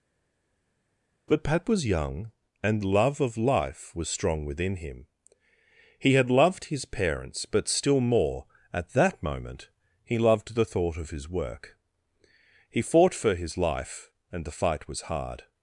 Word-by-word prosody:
But 155 +1 +3
Pat 165 +6 -1
was 215 - +2
young, 80 +1 -3 0.3
and 105 +1 +1
love 105 +10 +3
of 120 -5 0
life 110 - 0
was - - -5
strong 75 -2 -1
within 85 +7 -4
him. 70 -8 -13 0.9
He 135 - +5
had 130 -2 +5
loved 165 +9 +5
his 150 -6 -5
parents, - - -3
but - - -1
still 140 -1 +3
more 120 -2 +1 0.3
at - - -6
that - - +3
moment 65 -2 -8 0.4
he 120 +1 -2
loved 110 0 +3
the 115 -1 +2
thought 85 -1 -2
of 80 -1 -9
his 75 -3 -10
work. 90 +1 -7 0.9
He 115 - -1
fought 170 +9 +6
for - - +1
his 85 -2 -7
life, 85 -4 -3 0.2
and - - -8
the - - -11
fight - - -1
was - - -7
hard. 60 -1 -7
105 Hz, 155 wpm, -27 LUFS, 80-130 Hz, 0.9 s, fought